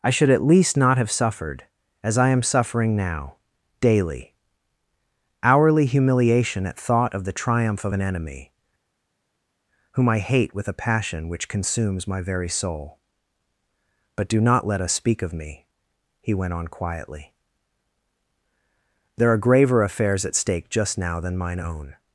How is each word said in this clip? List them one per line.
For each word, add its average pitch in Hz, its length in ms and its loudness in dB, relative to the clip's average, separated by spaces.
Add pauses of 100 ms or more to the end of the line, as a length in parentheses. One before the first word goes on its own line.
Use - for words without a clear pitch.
I 120 60 2
should 135 220 4
at 95 120 4
least 175 320 6
not 131 220 4
have 117 140 -2
suffered, 80 540 -4 (380)
as 107 140 -2
I 127 120 4
am 131 120 2
suffering 117 540 0
now, 82 400 -4 (460)
daily, 92 520 0 (1080)
hourly 151 420 4
humiliation 123 800 2
at 90 120 -8
thought 120 360 0
of 95 100 -6
the 92 100 -6
triumph 113 520 -2
of 98 80 -2
an 98 100 -2
enemy, 78 520 -6 (1400)
whom 123 160 2
I 110 100 2
hate 120 340 0
with 101 140 -8
a 98 60 -6
passion 92 560 -4
which 85 200 -8
consumes 98 600 -4
my 95 120 -6
very 90 280 -4
soul. 78 500 -8 (1160)
But 104 120 -4
do 110 120 2
not 120 260 2
let 98 140 -2
us 90 100 -4
speak - 320 -2
of 82 100 -6
me," 76 320 -12 (560)
he 107 140 -2
went 92 180 -2
on 85 140 -6
quietly. 80 680 -10 (1800)
"There 117 140 4
are 110 160 2
graver 127 360 6
affairs 98 420 0
at 87 100 -6
stake 87 340 -2
just 104 300 -2
now 85 220 -4
than 90 160 -4
mine 90 240 -4
own." 78 340 -10 (200)